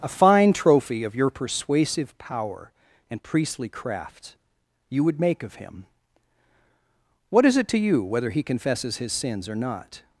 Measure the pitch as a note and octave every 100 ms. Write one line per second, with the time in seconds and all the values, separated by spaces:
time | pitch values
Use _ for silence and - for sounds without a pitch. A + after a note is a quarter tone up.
0 | C#3+ - F#3+ G3+ G3+ F#3 E3+ C#3+ - A#2
1 | A2 A#2 C3+ - B2 - - D3 D3+ -
2 | C3+ _ - B2 G#2+ F#2 - _ _ _
3 | _ A#2 - D#3 D3+ - A2+ - B2+ G2
4 | D2+ - - _ _ _ _ _ _ C3
5 | D#3 D3+ F3 D#3+ G#2+ - F#2+ E2+ F#2 _
6 | _ _ _ _ _ _ _ _ _ _
7 | _ _ _ G#3 C4+ B3+ A3+ A3+ G#3+ D3
8 | F#2+ A#2 A#2+ G#2+ - B2 C#3 A#2+ B2+ -
9 | A#2+ - C3+ G#2 F#2 A2 B2+ G2+ - -
10 | _ _